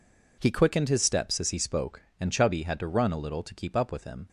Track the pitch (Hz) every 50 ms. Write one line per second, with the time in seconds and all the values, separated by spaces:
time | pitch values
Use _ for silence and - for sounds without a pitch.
0 | _ _ _ _ _ _ _ - - 120 - - 165 160 - 165 151 127 139 120
1 | - - - 85 - - - - 85 - - 87 - - - 80 64 - - -
2 | _ _ _ _ 92 90 - - 127 110 87 80 78 80 82 76 87 80 82 113
3 | 123 104 82 78 73 76 73 80 87 - 92 - - 85 - 117 123 - 87 73
4 | - - - 64 95 -